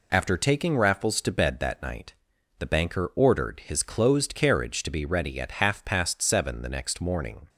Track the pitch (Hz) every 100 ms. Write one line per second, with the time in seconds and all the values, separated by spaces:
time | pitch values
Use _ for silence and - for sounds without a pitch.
0 | _ 95 - 90 139 143 175 143 101 98
1 | 110 - - - 78 64 65 - 65 -
2 | - _ _ _ _ _ - 78 85 -
3 | 87 - 131 85 58 - - 73 - -
4 | 117 143 143 - 143 90 58 - - 78
5 | 73 87 71 65 64 - 101 104 - 95
6 | 87 - - 107 69 58 60 65 - -
7 | 87 87 62 - -